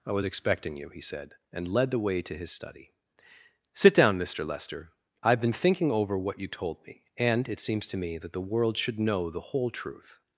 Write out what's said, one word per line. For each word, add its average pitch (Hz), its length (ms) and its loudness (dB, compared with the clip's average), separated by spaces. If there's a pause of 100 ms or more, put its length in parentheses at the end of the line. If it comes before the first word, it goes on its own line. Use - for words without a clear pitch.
"I 120 80 -4
was 101 140 2
expecting 92 540 0
you," 71 140 -10
he 85 100 -14
said, 73 340 -10 (160)
and 90 220 -4
led 127 180 2
the 127 80 0
way 95 240 0
to 80 140 -10
his 85 160 -8
study. - 400 -14 (800)
"Sit 196 180 10
down, 110 240 8
Mister 90 280 -4
Lester. 76 480 -8 (320)
I've 117 160 4
been 117 120 2
thinking 180 380 2
over 104 260 0
what 95 220 -4
you 95 80 -8
told 85 400 -6
me, - 200 -20 (100)
and 120 320 2
it 104 100 -4
seems 107 300 -2
to - 80 -6
me 85 200 -4
that 85 160 -10
the 92 160 -4
world 113 280 0
should 110 240 -4
know 98 280 0
the 82 220 -8
whole 123 200 -2
truth." - 500 -12 (160)